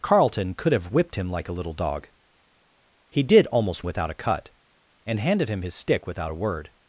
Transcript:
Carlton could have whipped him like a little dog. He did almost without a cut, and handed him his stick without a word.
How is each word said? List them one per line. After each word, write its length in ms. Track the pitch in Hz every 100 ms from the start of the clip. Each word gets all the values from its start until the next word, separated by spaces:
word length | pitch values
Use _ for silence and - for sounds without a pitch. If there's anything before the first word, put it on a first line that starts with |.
Carlton 540 | - 202 131 - 92
could 180 | - 170
have 180 | 120 87
whipped 240 | 127 175
him 140 | - 90
like 180 | 87 85
a 60 |
little 200 | 90 85
dog. 360 | 80 82 73 - _ _ _ _ _ _ _ _ _ _
He 140 | 139
did 220 | 131 214 -
almost 380 | 120 104 85
without 260 | 87 87 80
a 60 | 80
cut, 340 | - 80 - _ _ _ _ _ -
and 140 | 110
handed 280 | 127 202 127
him 140 | 101
his 140 | 90 -
stick 320 | - 123 -
without 240 | 90 80
a 60 | 80
word. 340 | 104 80 73 _